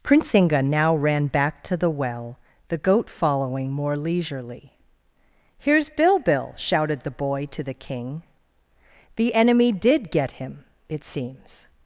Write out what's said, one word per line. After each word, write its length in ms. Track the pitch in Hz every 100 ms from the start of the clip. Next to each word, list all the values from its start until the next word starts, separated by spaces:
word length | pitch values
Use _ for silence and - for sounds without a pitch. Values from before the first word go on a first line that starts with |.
Prince 300 | - 294 -
Inga 300 | 208 175 147
now 320 | 135 151 160
ran 320 | 160 147 147 143
back 360 | 147 143 -
to 140 | - 175
the 120 | 170
well, 500 | 143 127 120 120 127 _ _ _
the 80 | 160
goat 320 | 190 208 -
following 640 | - 160 139 131 135 135
more 240 | 139 143
leisurely. 760 | 147 156 175 165 139 120 127 135 _ _ _ _ _ _ _ _ _
"Here's 320 | - 302 285
Bilbil!" 640 | - 330 381 214 139 123 -
shouted 440 | - 160 156 143
the 100 | 143
boy 340 | 123 139 139 143
to 160 | -
the 100 | 135
King. 500 | 127 - 127 123 156 _ _ _ _ _ _ _ _ _
"The 180 | - 233
enemy 380 | 226 240 240 240
did 400 | 196 226 - 202
get 220 | 160 135
him, 320 | - 135 139 - _ _
it 140 | 151
seems." 640 | - 147 127 131 - - - _